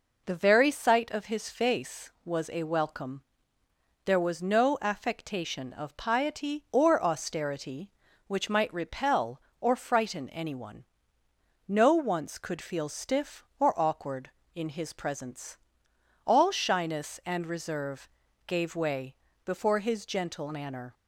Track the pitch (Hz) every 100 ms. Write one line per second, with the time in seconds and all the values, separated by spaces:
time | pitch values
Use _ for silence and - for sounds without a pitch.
0 | _ _ - 175 202 220 285 - - 233
1 | 226 214 - 214 - - 240 196 - -
2 | - _ 175 165 156 170 156 165 156 -
3 | 131 139 _ _ _ _ _ _ _ _
4 | - 185 175 160 185 214 262 277 208 202
5 | 240 214 - 202 165 - 127 - 147 -
6 | - 233 294 294 285 294 _ 247 320 320
7 | 175 156 - 165 147 139 - 135 196 _
8 | _ _ _ 196 - 208 214 175 165 -
9 | 277 240 113 127 _ _ - 254 - 233
10 | 220 165 131 160 160 127 107 - - _
11 | _ _ _ _ _ _ - 202 240 330
12 | 262 170 147 - - 170 - 175 151 -
13 | - 269 285 - _ _ 277 - 156 156
14 | - 131 135 _ _ 175 160 147 156 -
15 | 151 139 127 123 - - _ _ _ _
16 | _ _ - 240 349 - - 185 165 151
17 | 151 - - 180 165 170 - 151 139 135
18 | - _ _ _ - 175 165 170 156 135
19 | 131 _ _ _ - 180 214 208 208 226
20 | - 202 175 - 147 151 143 131 123 _